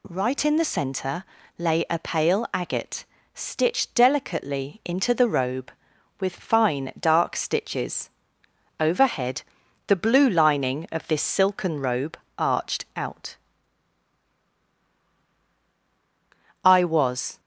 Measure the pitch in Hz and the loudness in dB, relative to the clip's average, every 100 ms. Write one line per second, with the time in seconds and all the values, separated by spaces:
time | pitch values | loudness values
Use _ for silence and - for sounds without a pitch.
0 | - 175 208 277 302 302 320 - 135 135 | -8 -4 -2 0 0 0 0 -2 -4 -4
1 | 135 160 - - - - 170 160 - 165 | -6 -6 -10 -20 -20 -6 -2 0 -2 -6
2 | - 165 156 196 240 185 180 120 - - | -2 0 2 0 -2 -6 -4 -6 -6 -14
3 | - _ _ - - - 247 - - - | -14 _ _ -10 -8 -2 -2 -2 -4 4
4 | 247 285 - 170 143 139 135 - - 175 | 4 4 -2 -6 -4 -6 -6 -10 -6 -4
5 | 214 233 247 151 127 131 131 - _ _ | -2 2 2 2 0 -4 -8 -20 _ _
6 | _ _ 185 - - 226 214 143 135 - | _ _ -6 -6 0 2 4 0 -6 -2
7 | 160 160 175 - - 156 - 135 120 - | 2 2 2 -4 -4 -4 -4 -6 -4 -6
8 | - _ _ _ _ _ _ - 156 185 | -10 _ _ _ _ _ _ -2 -2 2
9 | 262 - 127 127 - _ _ _ - 190 | 2 2 -4 -6 -12 _ _ _ 0 0
10 | 220 233 277 170 156 143 131 139 165 - | 4 4 4 4 4 2 -2 -4 -6 -8
11 | - 156 - - 196 - 175 151 135 123 | -2 -2 0 2 0 0 -4 -2 -2 -2
12 | 151 - _ - 147 127 - - - - | -4 -10 _ -4 0 0 -2 -10 -8 -8
13 | 135 - - - _ _ _ _ _ _ | -8 -8 -18 -20 _ _ _ _ _ _
14 | _ _ _ _ _ _ _ _ _ _ | _ _ _ _ _ _ _ _ _ _
15 | _ _ _ _ _ _ _ _ _ _ | _ _ _ _ _ _ _ _ _ _
16 | _ _ _ _ _ _ 185 185 175 160 | _ _ _ _ _ _ 4 6 4 2
17 | 131 127 - - | 2 -2 -8 -10